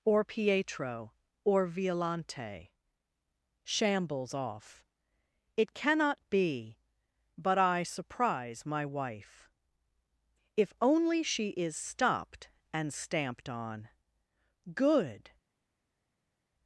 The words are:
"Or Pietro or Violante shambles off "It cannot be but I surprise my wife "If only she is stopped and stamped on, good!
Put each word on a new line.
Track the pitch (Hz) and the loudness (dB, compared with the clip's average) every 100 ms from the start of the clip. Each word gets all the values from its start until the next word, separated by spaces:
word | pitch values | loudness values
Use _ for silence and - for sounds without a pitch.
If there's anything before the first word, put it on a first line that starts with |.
"Or | - 214 | 4 4
Pietro | 208 - 208 196 190 - 131 117 110 _ _ _ | 2 0 2 2 0 -6 -6 -6 -10 _ _ _
or | 214 196 180 | 4 4 2
Violante | 170 185 175 170 170 160 - 110 95 82 _ _ _ _ _ _ _ _ _ | 0 -2 0 -2 -4 -6 -10 -10 -10 -16 _ _ _ _ _ _ _ _ _
shambles | - - 214 196 170 139 127 | -6 0 2 2 0 -4 -4
off | 139 123 104 - - _ _ _ _ _ _ _ - | -4 -4 -6 -14 -20 _ _ _ _ _ _ _ 0
"It | 220 | 0
cannot | - 294 311 294 277 _ | 2 2 4 2 0 _
be | 196 175 127 110 113 _ _ _ _ _ - | 2 2 -2 -8 -18 _ _ _ _ _ -4
but | 175 190 | 2 4
I | 185 175 | 4 2
surprise | 170 - - - 240 147 120 117 | -2 -6 -12 0 0 0 -4 -8
my | 147 151 143 | -4 -4 -2
wife | 143 131 107 - - - _ _ _ _ _ _ _ _ _ _ - | -4 -4 -6 -16 -20 -20 _ _ _ _ _ _ _ _ _ _ 0
"If | 202 - | 0 2
only | 247 320 330 330 | 4 4 4 0
she | 311 - 208 | -2 -2 -2
is | - 170 151 | -2 -4 -4
stopped | - - 240 123 - - - _ _ | -12 0 0 0 -4 -18 -20 _ _
and | - 156 | -4 -4
stamped | - - 165 135 120 - | -6 -4 -2 -2 -6 -8
on, | 117 113 110 110 _ _ _ _ _ _ _ 185 | -8 -8 -8 -14 _ _ _ _ _ _ _ -12
good! | 165 277 311 151 101 - _ _ _ _ _ _ _ _ _ _ _ _ _ | 0 2 4 0 -8 -20 _ _ _ _ _ _ _ _ _ _ _ _ _